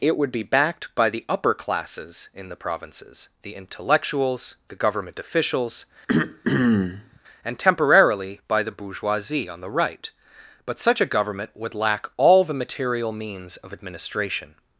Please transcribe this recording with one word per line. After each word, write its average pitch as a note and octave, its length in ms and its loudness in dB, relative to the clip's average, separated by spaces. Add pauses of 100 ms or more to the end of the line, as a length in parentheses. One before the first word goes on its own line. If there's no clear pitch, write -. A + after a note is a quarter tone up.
It D#3 160 4
would C#3 140 0
be A#2 100 -2
backed C#3+ 540 0
by A2+ 160 4
the A2+ 180 -6
upper C3 240 2
classes E2+ 800 -6
in F#2+ 160 -12
the F2+ 60 -8
provinces, E2 760 -8 (140)
the G2+ 100 -12
intellectuals, B2+ 1000 -2 (120)
the - 80 -14
government G2 440 -2
officials, B2+ 640 -2 (1600)
and A#2+ 140 -4
temporarily C#3+ 880 2
by G#2+ 160 0
the G#2+ 80 -4
bourgeoisie G#2 760 -4
on F2 140 -12
the F#2 80 -10
Right. B2 400 -4 (560)
But - 140 -6
such A#3+ 200 4
a G3+ 60 4
government G#2 480 -2
would A2 220 -8
lack G#2+ 320 0 (100)
all F3+ 260 8
the D#3 120 -2
material A#2+ 560 -2
means G2+ 460 -8
of - 140 -14
administration. F#2 840 -6 (240)